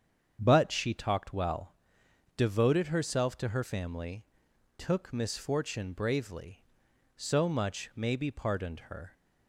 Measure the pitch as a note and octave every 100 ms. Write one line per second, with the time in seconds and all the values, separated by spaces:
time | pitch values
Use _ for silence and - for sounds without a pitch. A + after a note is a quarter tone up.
0 | _ _ _ - G#2+ D3 - - A#2+ A2
1 | - G2 - G2 E2+ D#2 - _ _ _
2 | _ _ _ - A#2 G2 A#2+ E3 D#3 E3
3 | D3 C3+ B2+ - A#2 A#2+ B2 G2 F2 E2+
4 | E2+ G2+ - _ _ _ _ - - F#3
5 | - A#2+ A2+ - - D3 D3 - F#2+ F2+
6 | A2 C#3 A2 E2+ D#2+ G2 _ _ _ _
7 | _ _ - C#3+ F3 C#3+ G2+ - - -
8 | A2+ B2+ C#3+ - A2+ G2 F2+ D#2+ - -
9 | E2+ _ _ _